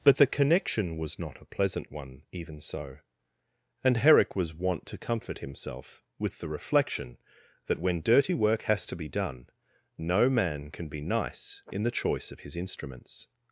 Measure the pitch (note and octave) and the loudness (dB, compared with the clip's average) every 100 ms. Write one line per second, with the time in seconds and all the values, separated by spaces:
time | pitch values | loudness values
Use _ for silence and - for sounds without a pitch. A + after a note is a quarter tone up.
0 | D3 C3 C#3 - C#3 F3 - - F2+ D#2+ | 6 6 4 4 4 4 2 -2 -2 0
1 | D#2 - D#2+ - - - G2 F2 - D2+ | -4 -2 -6 -8 -12 0 2 0 -6 -8
2 | C2+ C2 _ F2 D#2 D2+ - D#2 C#2 C#2 | -8 -12 _ -8 -6 -8 -6 -6 -8 -12
3 | _ _ _ _ _ _ _ _ C3 A#2 | _ _ _ _ _ _ _ _ 2 4
4 | C#3 C#3+ G#2 G2 E2 D#2 F2+ F2 - G2+ | 6 6 6 0 -2 0 0 0 -4 -10
5 | - A#2 - - C#2+ C2+ C#2+ B1+ - - | -4 -4 -4 -8 -8 -8 -8 -8 -12 -20
6 | _ _ G#2 - D#2+ D2+ - D3 C#3 - | _ _ -4 -4 -6 -6 0 2 2 -6
7 | B1+ B1 _ _ _ _ - E2+ F2+ F2 | -8 -12 _ _ _ _ -4 0 0 0
8 | F#2+ B2+ C3+ F3 G#2+ A2 - G#2+ - F2 | 4 4 4 2 2 2 2 0 0 -6
9 | D2+ G2+ F#2 B1+ B1 _ _ _ _ - | -4 -2 -2 -6 -14 _ _ _ _ -6
10 | D#2+ F#2 B2+ B2+ F2+ D2 D2 - D#2 D2+ | 0 4 4 4 2 -2 -6 -8 -6 -4
11 | D2+ A2+ D2 - - - - G#2 A2+ - | -2 -2 -2 -6 -12 -12 -8 -2 -2 0
12 | F2+ C#2+ - C2+ D2+ E2+ F#2 - C#2 B1+ | 0 0 -4 -12 -8 -6 -6 -8 -10 -10
13 | - - - _ _ | -12 -16 -16 _ _